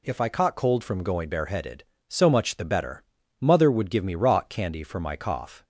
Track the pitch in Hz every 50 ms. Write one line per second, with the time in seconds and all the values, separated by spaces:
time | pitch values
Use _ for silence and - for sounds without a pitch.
0 | _ - 123 - 120 113 - - 185 175 - - - 127 123 120 - - 104 92
1 | 87 98 90 87 82 76 82 80 78 - 98 90 - 65 62 - - _ _ _
2 | _ _ - - 185 165 139 117 101 - - - 87 78 101 87 69 64 65 -
3 | _ _ _ _ _ _ _ _ 131 139 175 165 160 147 123 110 107 90 - 107
4 | 92 98 85 82 110 127 107 92 - _ - - 98 87 80 80 78 - - 92
5 | 82 76 76 - - 110 78 62 62 - - - _